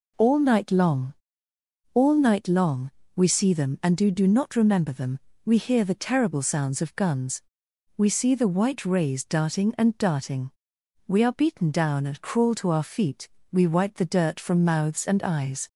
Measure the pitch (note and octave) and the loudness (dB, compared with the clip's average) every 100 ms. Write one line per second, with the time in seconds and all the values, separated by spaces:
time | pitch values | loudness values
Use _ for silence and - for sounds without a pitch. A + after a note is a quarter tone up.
0 | _ - A3 D4 C#4 G#3+ G3+ F#3 F3+ C#3 | _ 0 2 4 2 2 2 2 2 0
1 | B2+ - _ _ _ _ _ _ _ A#3+ | -4 -12 _ _ _ _ _ _ _ 2
2 | C#4 D4+ C4 G3+ - F3+ F3 B2+ C3 - | 4 4 2 2 0 0 0 -2 -8 -14
3 | - - F3+ - F#3+ D#3+ C3+ C#3+ F3 F3 | -12 0 0 2 0 0 -2 -2 0 2
4 | G3+ F3+ F#3+ A3 D4 A#3+ G#3+ F#3+ C#3+ C3 | 0 2 2 2 0 2 2 2 -2 -4
5 | B2+ C3+ - _ - A3+ - B3 F#3+ F3+ | -6 -8 -12 _ 0 0 2 0 0 -4
6 | - C4 A3 D3+ C3+ D3+ C#3 C3+ D#3+ - | -2 0 0 -2 -2 -2 -2 -4 -6 -2
7 | F#3+ C3 B2+ - _ _ _ _ _ - | -2 -2 -6 -10 _ _ _ _ _ -2
8 | G#3 - B3 B3+ A3+ F3 A#3+ B3+ F#3 F#3 | 0 2 0 0 0 0 -2 -2 -2 0
9 | D3 C3 - D#3+ D#3 - G3+ - A3+ - | 0 -4 -2 -2 0 0 -2 2 0 2
10 | G3+ C#3+ - C3 C3 _ _ _ _ _ | -2 -2 -4 -6 -8 _ _ _ _ _
11 | - G3 A#3+ B3 D#4 - D#3+ D3 D#3 C#3+ | -2 0 0 2 -2 0 -2 0 0 -2
12 | C#3 C#3+ - A#3 A#3 A3+ F#3 D#3+ D3 - | -4 -8 -6 0 0 0 0 -2 -2 -2
13 | E3+ - - - _ F#3 F3+ E3+ G3+ - | -4 -4 -16 -20 _ 2 2 2 -2 -4
14 | F3 F#3 D#3+ - - F3 E3+ D#3+ D3+ D#3 | -2 0 0 -4 -2 2 2 2 -2 -4
15 | - G3 - D#3 C3+ C3+ - | -2 -2 -2 -4 -4 -8 -12